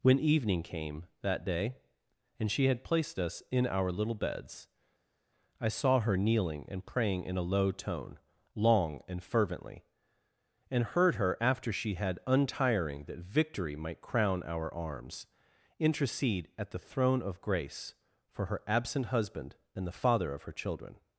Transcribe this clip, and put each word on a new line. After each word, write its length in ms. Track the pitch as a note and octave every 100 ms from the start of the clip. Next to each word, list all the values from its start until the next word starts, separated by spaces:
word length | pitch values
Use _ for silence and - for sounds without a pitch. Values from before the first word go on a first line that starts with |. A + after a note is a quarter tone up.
"When 160 | C3 C3
evening 460 | D#3 D3+ A2+ F2+
came, 420 | D#2+ E2 D#2 D2+ E2+ _
that 240 | G2 F#2
day, 320 | F#2 E2+ A2 B2+ _ _ _ _ _ _
and 100 | G#2+
she 160 | -
had 200 | C3+ B2+
placed 340 | - E3 D3+ -
us 240 | F2 - -
in 160 | B2+ B2
our 240 | F#2+ F#2
little 240 | F2+ G#2+
beds, 540 | A2 C#2+ G1+ - - - _ _ _ _ _ _ _ _ _
I 80 | A#2
saw 320 | - C3+ C3
her 160 | G#2+ F#2+
kneeling 480 | G#2 A2+ F2 D2+ -
and 180 | F#2+
praying 380 | - - A2 F#2
in 140 | - F#2
a 120 | F2
low 220 | G2 G2
tone, 480 | - - E2 G1+ - _ _ _
long 480 | A2 A2 A2 E2 D2 -
and 160 | F2+
fervently, 600 | - A#2 F#2+ F2 - G1+ _ _ _ _ _ _ _ _ _
and 140 | B2+
heard 320 | A#2 E3+ F#3 G#2+
her 200 | F#2 -
after 300 | A#2+ C3 -
she 240 | - G#2+
had 240 | F2 F#2+ F2+ -
untiring 800 | C3+ C#3 - C3 G#2+ D#2 C#2+
that 140 | D2 D2
victory 580 | F2+ A#2+ D#3 - E2 D2
might 240 | D#2+ -
crown 420 | - A#2+ G#2 F#2
our 300 | - E2 D#2+
arms, 540 | E2+ D#2+ C2+ A#1+ - - _ _ _ _ _
intercede 720 | D#3 D3+ C#3 - C3 F#2+ E2 -
at 140 | G2+
the 80 | F2+
throne 420 | - - B2+ C3
of 180 | F#2+ F2+
grace 540 | - F#2 C#2+ - - _ _ _ _
for 180 | - G2
her 180 | G#2 -
absent 400 | A2+ B2 C#3+ A2+
husband 480 | B2 G#2 D#2+ C#2 - _ -
and 100 | F2+
the 60 |
father 400 | - B2+ A#2 E2
of 100 | C#2+
her 100 | -
children. 440 | - G2 D#2+ G1+ - _